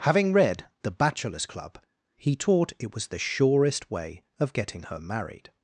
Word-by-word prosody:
Having 195 -1 +4
read 200 -2 +4
"The - - -3
Bachelors' - - 0
Club," - - -11 0.4
he 145 - 0
taught 175 +3 +3
it 115 -4 -8
was 110 -2 -5
the 90 - -8
surest 140 +6 +3
way 85 +2 -8 0.2
of 145 -3 0
getting 90 -5 -5
her 80 - -9
married. 100 +7 -8
130 Hz, 170 wpm, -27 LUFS, 90-150 Hz, 0.4 s, Having